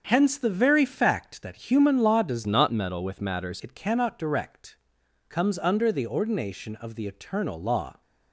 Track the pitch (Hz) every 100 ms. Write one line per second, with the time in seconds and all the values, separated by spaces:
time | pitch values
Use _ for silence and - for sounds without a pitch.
0 | - 254 285 - 233 185 262 302 277 -
1 | 214 101 - - 95 - - 269 285 262
2 | 214 226 175 120 104 110 139 113 95 90
3 | 92 - 98 90 90 87 - - 202 233
4 | 240 - 156 139 - _ - _ _ _
5 | _ _ _ 160 196 180 175 208 233 165
6 | 113 127 220 202 101 92 - 107 113 113
7 | 101 - - 196 165 82 98 117 69 -
8 | _ _ _